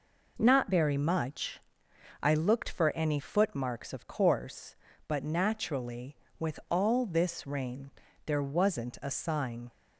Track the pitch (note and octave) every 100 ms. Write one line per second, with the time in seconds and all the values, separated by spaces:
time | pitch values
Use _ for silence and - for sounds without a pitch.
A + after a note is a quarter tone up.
0 | _ _ _ - A3+ C4+ - F3+ D3+ C#3
1 | D3 F3+ B2+ - - - _ _ _ _
2 | - - D3 D#3 E3+ A3+ - - D#3 -
3 | D#3+ D3 - G#3 G#3 C#3+ C3 A#2+ - C3+
4 | - - F#3+ A#2+ C3 - - - - -
5 | - D3 D3+ E3 G3 A3 - C#3 A#2+ A#2+
6 | B2+ - _ _ D#3+ - - F3 G#3 B3
7 | A#3 E3 F3 - C#3 C#3+ B2+ C3 C#3 -
8 | - _ - D3 C#3 D3+ G3 D3 A#2+ -
9 | C#3 - - D#3 B2+ A#2 A#2+ _ _